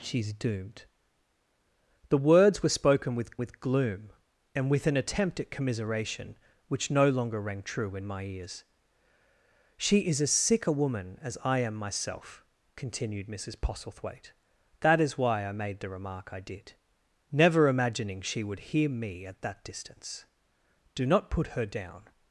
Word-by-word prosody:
"She's 115 Hz, -3 st, -3 dB
doomed." 105 Hz, -1 st, -6 dB, 1.2 s
The 145 Hz, -, +5 dB
words 175 Hz, +8 st, +7 dB
were 160 Hz, -, +3 dB
spoken 140 Hz, -2 st, +3 dB
with 120 Hz, +1 st, -6 dB
with 120 Hz, -1 st, -8 dB
gloom 115 Hz, -7 st, -1 dB, 0.4 s
and 135 Hz, -1 st, -1 dB
with 145 Hz, +1 st, +2 dB
an 155 Hz, -3 st, +3 dB
attempt 175 Hz, +7 st, -1 dB
at -, -, -7 dB
commiseration 115 Hz, -6 st, -4 dB, 0.3 s
which 135 Hz, +1 st, -2 dB
no 140 Hz, 0 st, +6 dB
longer 120 Hz, -5 st, -2 dB
rang 100 Hz, -1 st, -7 dB
true 100 Hz, -2 st, -5 dB
in 95 Hz, +1 st, -8 dB
my 100 Hz, -1 st, -8 dB
ears. 95 Hz, -2 st, -10 dB, 1.1 s
"She 205 Hz, -2 st, +3 dB
is 150 Hz, -4 st, +1 dB
as 145 Hz, -, +2 dB
sick 230 Hz, -3 st, +5 dB
a -, -, +5 dB
woman 120 Hz, -11 st, -3 dB
as 120 Hz, -, -8 dB
I 130 Hz, 0 st, +1 dB
am 120 Hz, -3 st, -1 dB
myself," 105 Hz, -2 st, -6 dB, 0.3 s
continued 105 Hz, -6 st, -7 dB
Missus 105 Hz, -3 st, -9 dB
Postlethwaite. -, -, -9 dB, 0.5 s
"That 160 Hz, +1 st, +7 dB
is 150 Hz, -3 st, +1 dB
why 115 Hz, -5 st, +1 dB
I 100 Hz, -, -5 dB
made 100 Hz, -1 st, -7 dB
the 100 Hz, -, -8 dB
remark 95 Hz, 0 st, -11 dB
I 95 Hz, -, -9 dB
did, 95 Hz, -, -14 dB, 0.6 s
never 160 Hz, +1 st, +7 dB
imagining 115 Hz, -7 st, 0 dB
she 110 Hz, +4 st, -3 dB
would 100 Hz, -2 st, -9 dB
hear 155 Hz, -1 st, +2 dB
me 105 Hz, -8 st, -7 dB
at 95 Hz, 0 st, -16 dB
that -, -, -8 dB
distance. -, -, -11 dB, 0.7 s
Do 130 Hz, -, -2 dB
not 195 Hz, +10 st, +3 dB
put 155 Hz, -4 st, -3 dB
her 120 Hz, -, -1 dB
down. 100 Hz, -2 st, -11 dB
120 Hz, 160 wpm, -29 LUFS, 100-140 Hz, 1.2 s, words